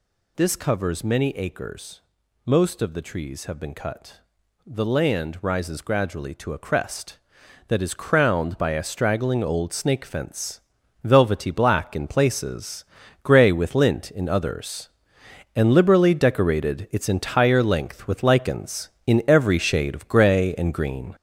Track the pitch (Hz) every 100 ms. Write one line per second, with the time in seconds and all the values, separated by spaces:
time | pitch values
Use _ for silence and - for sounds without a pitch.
0 | _ _ _ - 180 - - 104 92 82
1 | 110 123 139 - 92 - 55 50 - -
2 | _ _ _ _ - 147 180 - 98 80
3 | - 92 71 67 - 78 76 69 - -
4 | - - _ _ _ _ - 110 110 135
5 | 160 95 78 85 95 92 87 78 - 104
6 | 95 80 69 - - 73 - 143 - -
7 | - - _ _ - - _ 107 92 -
8 | - 160 139 87 82 92 82 78 - -
9 | 110 110 127 123 87 85 87 - 143 135
10 | - 80 64 - - - _ _ _ _
11 | 110 135 117 104 - 87 120 90 - 80
12 | 71 - 139 - 67 60 - - _ _
13 | - _ - 135 113 85 85 135 135 71
14 | - - 87 92 78 - - - - _
15 | _ _ - - _ - 110 143 185 185
16 | 180 160 131 - 87 78 73 71 98 -
17 | - 92 - 123 123 127 113 87 64 -
18 | - 95 127 127 - 62 - - - _
19 | - 117 - 156 117 87 - 87 71 -
20 | - 113 104 95 92 82 87 80 71 65
21 | 64 -